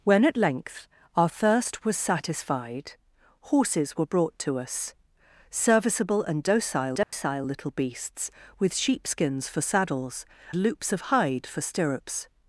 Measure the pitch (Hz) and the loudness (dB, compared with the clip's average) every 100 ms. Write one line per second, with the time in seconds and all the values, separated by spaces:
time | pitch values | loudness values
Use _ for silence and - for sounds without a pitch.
0 | - 202 294 254 185 131 - - - _ | 6 6 6 4 0 0 -8 -16 -20 _
1 | _ - 170 - 220 226 - - 220 208 | _ 2 2 4 4 4 0 -4 -4 -2
2 | - 175 - 156 - 135 120 123 - - | 0 -2 -2 -6 -2 -4 -4 -10 -12 -20
3 | _ _ _ _ - 285 254 170 143 - | _ _ _ _ 2 2 4 0 0 -2
4 | 160 180 165 - - 131 123 - - - | 0 2 0 -2 -4 -4 -4 -8 -8 -12
5 | _ _ _ - - - - 220 220 - | _ _ _ -20 -10 -2 4 4 4 0
6 | 202 208 - 151 143 220 - 143 131 131 | 0 0 0 -2 2 2 2 -2 0 0
7 | 208 - 151 139 135 139 147 - 131 120 | -2 -2 -4 -2 -4 -6 -6 -2 -4 -4
8 | - - - - - - 190 - - 262 | -14 -10 -10 -10 -20 -2 0 0 0 -2
9 | - - 151 135 - - - 196 190 139 | -4 -2 -2 -2 -4 -4 0 2 2 -2
10 | 127 - - - - 170 214 - - 185 | -4 -10 -14 -20 -6 0 0 -2 -4 -4
11 | - 262 156 127 - - - - 156 131 | 2 2 2 -2 -4 -6 -4 -2 0 -2
12 | - - - _ | -6 -10 -12 _